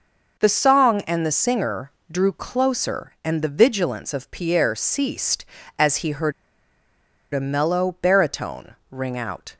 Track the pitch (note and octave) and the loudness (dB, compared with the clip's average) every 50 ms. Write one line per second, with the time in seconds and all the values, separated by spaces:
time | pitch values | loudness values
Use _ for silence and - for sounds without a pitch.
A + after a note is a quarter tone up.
0 | _ _ _ _ _ _ _ _ - G#3 - - - C4+ C4+ C#4 C4+ A#3+ G#3+ G3+ | _ _ _ _ _ _ _ _ 2 2 2 4 4 4 6 6 6 4 4 2
1 | - - E3+ E3+ E3 D#3 D#3 - - A#3+ B3+ A3+ D3+ A2+ G#2 G2 C3 - _ _ | -2 -2 -2 0 0 0 0 0 0 0 0 0 0 -2 -2 -6 -8 -12 _ _
2 | _ _ D#3 F#3 F#3 G3 F#3 - - - - B3 C4 C4+ B3+ - - - F#2 - | _ _ -2 0 0 0 0 -2 -14 -6 -2 0 0 0 0 -2 -4 -4 -6 -6
3 | - - _ _ - D#3+ E3 D#3 D3 D3 C#3+ D#3+ A3 C4+ A3 G3+ F#3 C3+ A#2 F#2+ | -8 -12 _ _ -4 -2 -2 0 -2 -2 4 4 4 4 6 0 -2 -2 -2 -6
4 | D2+ - - C3+ - _ - - F3+ E3 F3 E3+ D3 A#2 A2 - - - - - | -8 -6 -8 -8 -8 _ -10 -6 -4 0 2 2 2 2 0 -2 -4 -4 -2 -2
5 | C#4+ A3+ B2 - - - - - - - - - - - _ - D3+ D3+ - - | -2 -2 -2 -4 -4 -4 -4 -6 -8 -20 -20 -20 -20 -18 _ 0 0 0 2 -2
6 | - D#3 D3 C#3 D#3+ D3+ C#3+ _ _ _ _ _ _ _ _ _ _ _ _ _ | -4 -6 -4 -2 -4 -4 -4 _ _ _ _ _ _ _ _ _ _ _ _ _
7 | _ _ _ _ _ _ C#3+ C#3 C3+ C#3 C#3+ C#3+ D3 E3 F3 F3+ F#3 F#3 F3 _ | _ _ _ _ _ _ -4 -4 -2 -2 0 0 0 0 0 0 -2 -2 -4 _
8 | - F3+ F#3+ G3 E3+ C#3+ - - B2+ E2 B1+ B1 - - - _ _ _ C3+ C3 | 2 4 4 4 4 2 -2 -6 -8 -8 -8 -12 -14 -20 -20 _ _ _ -8 -6
9 | C3 B2+ B2 B2 A#2 G#2+ F2+ - _ - - | -6 -4 -4 -4 -6 -6 -8 -10 _ -20 -20